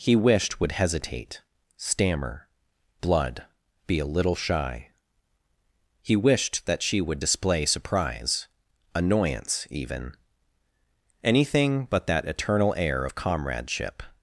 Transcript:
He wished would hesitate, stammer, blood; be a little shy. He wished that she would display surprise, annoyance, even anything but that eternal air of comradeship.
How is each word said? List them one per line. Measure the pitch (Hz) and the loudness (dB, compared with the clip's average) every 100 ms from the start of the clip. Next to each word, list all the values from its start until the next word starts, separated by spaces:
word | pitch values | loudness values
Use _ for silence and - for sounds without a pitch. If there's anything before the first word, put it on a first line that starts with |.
He | - | 6
wished | 117 117 104 - - | 6 6 4 2 -2
would | 85 | -2
hesitate, | - 92 82 - 60 - - _ _ _ _ | 0 0 0 -6 -10 -10 -18 _ _ _ _
stammer, | - - 95 80 62 62 _ _ _ _ _ _ | -6 0 0 0 -4 -10 _ _ _ _ _ _
blood; | 85 82 65 58 - _ _ _ | 2 2 2 -8 -18 _ _ _
be | - 80 | -2 -2
a | |
little | 71 80 90 85 | 0 2 2 0
shy. | - 82 67 60 - _ _ _ _ _ _ _ _ _ _ _ | 0 -2 -2 -8 -16 _ _ _ _ _ _ _ _ _ _ _
He | - | 0
wished | 107 123 127 - - - | 4 6 4 0 -4 -4
that | 85 | -2
she | - 104 | 0 0
would | 80 73 | 0 -2
display | 78 - 95 85 | -2 0 0 0
surprise, | 76 - - 98 73 58 64 - - _ _ _ _ | 0 -2 -2 -2 -2 -4 -4 -6 -6 _ _ _ _
annoyance, | - 87 107 87 58 - - - | -2 2 2 2 -2 -6 -8 -6
even | 73 65 65 64 - _ _ _ _ _ _ _ _ _ _ | -8 -6 -8 -8 -14 _ _ _ _ _ _ _ _ _ _
anything | - 123 143 147 143 139 131 | 2 4 4 2 2 0 0
but | 98 | -2
that | - 80 76 | 0 -2 -2
eternal | - - 104 101 - | -6 0 2 2 2
air | 82 65 | -2 0
of | 65 | -4
comradeship. | - 92 85 69 60 58 - 50 - - _ | -4 -2 -2 -2 -6 -6 -6 -8 -10 -20 _